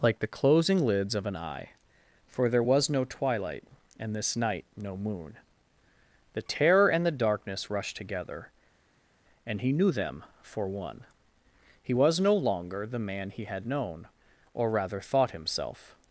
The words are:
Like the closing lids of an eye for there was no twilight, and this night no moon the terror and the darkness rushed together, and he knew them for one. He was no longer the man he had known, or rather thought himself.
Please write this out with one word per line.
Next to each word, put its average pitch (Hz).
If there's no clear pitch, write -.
Like 117
the 110
closing 165
lids 101
of 101
an 98
eye 80
for 123
there 120
was 131
no 139
twilight, 101
and 110
this 107
night 110
no 101
moon 98
the 113
terror 185
and 170
the 170
darkness 107
rushed 101
together, 92
and 104
he 127
knew 175
them 80
for -
one. 95
He 127
was 151
no 202
longer 98
the 120
man 98
he 107
had 98
known, 107
or 117
rather 101
thought 131
himself. -